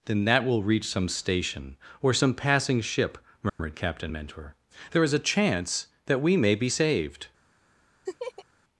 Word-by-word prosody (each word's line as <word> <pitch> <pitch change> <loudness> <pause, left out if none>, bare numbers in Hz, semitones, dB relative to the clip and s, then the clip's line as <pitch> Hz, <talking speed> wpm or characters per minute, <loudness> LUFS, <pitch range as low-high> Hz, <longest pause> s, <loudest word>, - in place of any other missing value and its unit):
"Then 105 -2 -1
that 120 +4 +5
will 120 -5 +1
reach 110 +1 +1
some 95 -4 -2
station, 85 -7 -3 0.2
or 135 - +4
some 130 +2 +3
passing 140 -1 +2
ship," 110 +1 -2 0.2
murmured 80 -1 -5
Captain 80 -1 -5
Mentor. 75 -1 -12 0.4
"There 165 -1 +4
is 155 -2 +3
a 150 - +3
chance 195 - +1 0.2
that 135 -2 +1
we 175 +5 +4
may 105 - +4
be 125 +4 -1
saved." 155 +4 0
110 Hz, 150 wpm, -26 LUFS, 90-140 Hz, 0.4 s, that